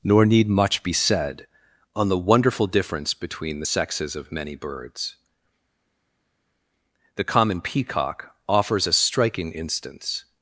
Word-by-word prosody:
Nor 105 +2 +6
need 110 0 +5
much 100 -1 +2
be 90 - -3
said - - +1 0.5
on 105 -2 +1
the 95 - +2
wonderful 115 +4 +3
difference 85 -6 -1
between 80 -2 -8
the 80 - -3
sexes - - -2
of - - -11
many 75 -2 -7
birds. 60 -2 -8 2.0
The - - -2
common 110 -6 +2
peacock 135 +7 -4 0.2
offers 105 0 +2
a - - -4
striking 110 -9 +3
instance. 80 -1 -6
100 Hz, 125 wpm, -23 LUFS, 80-110 Hz, 2.0 s, Nor